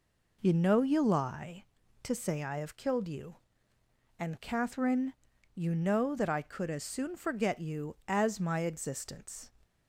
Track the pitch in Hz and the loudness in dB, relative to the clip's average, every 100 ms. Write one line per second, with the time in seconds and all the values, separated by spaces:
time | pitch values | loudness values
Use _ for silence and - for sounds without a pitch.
0 | _ _ _ _ 190 165 180 220 269 311 | _ _ _ _ 4 4 6 6 6 4
1 | 262 165 127 - - 175 - _ _ _ | 6 4 2 -6 -12 -14 -20 _ _ _
2 | - 240 - 151 143 143 151 - 269 254 | -4 -2 0 -2 -2 -4 -6 -4 -2 0
3 | 180 139 143 - _ _ _ _ _ _ | -2 -8 -10 -18 _ _ _ _ _ _
4 | _ - 170 160 - 233 240 262 254 254 | _ -8 -8 -6 -4 -2 -2 0 2 2
5 | 262 - _ _ _ - 170 165 180 208 | 0 -6 _ _ _ -4 0 2 2 2
6 | 262 285 190 151 - - 170 151 - - | 2 0 0 0 -4 -6 -4 -4 -6 -6
7 | 285 359 339 233 202 - 160 151 147 - | -6 -4 -6 0 0 0 -4 -4 -6 -10
8 | - 196 220 202 170 165 170 165 - 135 | -2 2 2 2 0 0 -2 -4 -6 -6
9 | - - - - - _ _ _ | -10 -12 -14 -16 -16 _ _ _